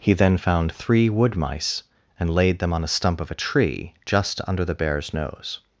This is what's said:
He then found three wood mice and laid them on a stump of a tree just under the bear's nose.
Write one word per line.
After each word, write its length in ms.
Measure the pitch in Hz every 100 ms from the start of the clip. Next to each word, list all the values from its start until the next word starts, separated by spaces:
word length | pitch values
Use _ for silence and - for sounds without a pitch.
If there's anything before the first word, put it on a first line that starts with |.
He 120 | -
then 240 | 95 95 92
found 340 | - 85 82
three 380 | - - 113 113
wood 260 | 107 120
mice 480 | 92 67 76 - - _ _ _ _
and 80 | 85
laid 300 | 85 92 90
them 160 | 90
on 100 | 85
a 100 | 80
stump 280 | - 92 82
of 80 | 80
a 60 |
tree 580 | - - 147 92 50 - _
just 380 | - 101 98 - -
under 180 | 92
the 100 | 87
bear's 380 | 80 78 73 -
nose. 480 | 82 73 - - - _ _